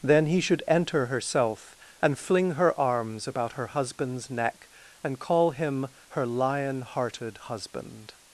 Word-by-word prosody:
Then 150 +3 +7
he 175 +4 +3
should 170 -1 +2
enter 160 -5 +3
herself, 115 -4 -1 0.3
and 145 -4 +4
fling 185 -1 +3
her 170 0 +3
arms 115 -5 0
about 120 -2 -3
her 120 -4 -5
husband's 130 -3 -4
neck, 115 -2 -3 0.4
and 135 - -4
call 170 -1 +4
him 140 -3 -3 0.2
her 135 -5 -1
lion 130 +2 -1
hearted 120 -2 -5
husband. 110 0 -10
135 Hz, 145 wpm, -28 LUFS, 120-155 Hz, 0.4 s, Then